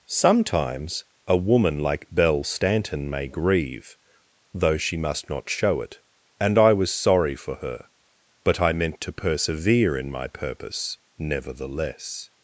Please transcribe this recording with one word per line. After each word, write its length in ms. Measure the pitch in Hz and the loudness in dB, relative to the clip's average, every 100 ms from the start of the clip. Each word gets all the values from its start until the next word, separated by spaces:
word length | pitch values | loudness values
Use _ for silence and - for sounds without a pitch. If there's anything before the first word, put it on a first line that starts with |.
Sometimes 1000 | _ - 175 233 220 85 67 65 78 - - _ - | _ 2 4 4 2 0 0 -4 -8 -10 -14 _ 0
a 100 | 92 | 0
woman 420 | 92 123 92 73 | 4 4 4 0
like 280 | 73 76 - | -2 -2 -2
Belle 320 | 85 82 73 | 2 4 2
Stanton 640 | 71 - 95 107 - 73 71 | -2 -2 0 0 -2 -6 -4
may 180 | 69 69 | -6 -6
grieve, 720 | 71 87 95 69 62 - - _ _ _ _ _ | -2 2 2 0 -8 -16 -20 _ _ _ _ _
though 240 | 92 85 78 | 0 2 2
she 180 | - 82 | -2 -4
must 340 | 78 73 - | -4 -4 -6
not 200 | 71 - | -8 -6
show 300 | - 104 76 | -2 0 0
it, 180 | 57 - _ _ _ _ | -4 -14 _ _ _ _
and 180 | 104 104 | 2 6
I 140 | 110 | 6
was 200 | 101 95 | 6 0
sorry 440 | - 104 92 78 67 | 0 4 4 2 -4
for 200 | - 67 | -10 -8
her, 300 | 67 60 - _ _ _ _ _ | -8 -10 -14 _ _ _ _ _
but 180 | 92 85 | -2 2
I 120 | 85 | 2
meant 280 | 82 82 - | 2 -2 -4
to 100 | - | -10
persevere 840 | - 90 76 - 78 90 120 98 67 | -4 -2 -2 -2 -2 2 4 4 0
in 140 | 67 | -4
my 160 | 65 64 | -8 -8
purpose, 720 | - 71 60 - - - - _ - | -8 -8 -8 -10 -10 -10 -12 _ -8
nevertheless. 1120 | 78 69 65 65 67 71 76 - - - - _ | -4 -4 -4 -10 -8 -4 -6 -6 -14 -14 -16 _